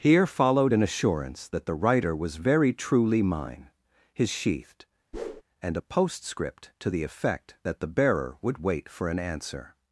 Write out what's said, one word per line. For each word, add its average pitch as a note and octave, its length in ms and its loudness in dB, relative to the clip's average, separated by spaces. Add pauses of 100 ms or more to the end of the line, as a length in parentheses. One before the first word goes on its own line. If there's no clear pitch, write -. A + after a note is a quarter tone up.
Here E3 240 8
followed C3+ 480 4
an A2 100 6
assurance D2+ 640 0
that D#2+ 200 -6
the E2+ 80 -2
writer F2+ 420 0
was D#2 220 -6
very C3 340 2
truly A2+ 500 2
mine, D2 480 -4 (440)
his A#2 160 0
sheathed, - 560 -6 (760)
and E2+ 160 -4
a E2+ 60 -4
postscript - 960 -6
to G#2+ 100 -4
the F2 140 -2
effect - 640 -6
that E2+ 160 -6
the - 80 -6
bearer E2 520 0
would B2+ 200 -4
wait E2 280 -4
for - 200 -6
an E2+ 100 -2
answer. D#2+ 560 -8 (180)